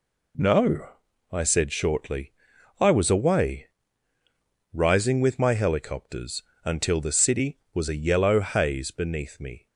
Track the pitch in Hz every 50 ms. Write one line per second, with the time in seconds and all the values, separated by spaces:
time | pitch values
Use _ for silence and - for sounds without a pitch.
0 | _ _ _ _ _ _ _ 82 - 95 104 196 254 202 - - - - - _
1 | _ _ _ _ _ _ - 87 80 - - 87 78 69 - - - 82 76 73
2 | - - 73 67 69 - _ _ _ _ _ _ - _ _ _ 185 202 175 110
3 | 85 - 98 98 120 165 190 160 87 67 69 69 - _ _ _ _ _ _ _
4 | _ _ _ _ _ _ _ _ _ _ _ _ _ _ - 82 82 82 90 101
5 | 104 123 131 131 127 131 - - 127 123 120 107 107 90 80 73 - - 71 64
6 | _ _ - 60 60 62 - - _ _ _ _ _ 85 82 78 - - 87 80
7 | 76 76 73 - - - 127 135 135 143 - _ _ _ _ 90 78 78 78 76
8 | 78 82 87 90 95 101 107 107 98 - - 110 82 73 69 65 64 - _ -
9 | 87 85 82 78 71 - - _ 73 67 60 - _ _ _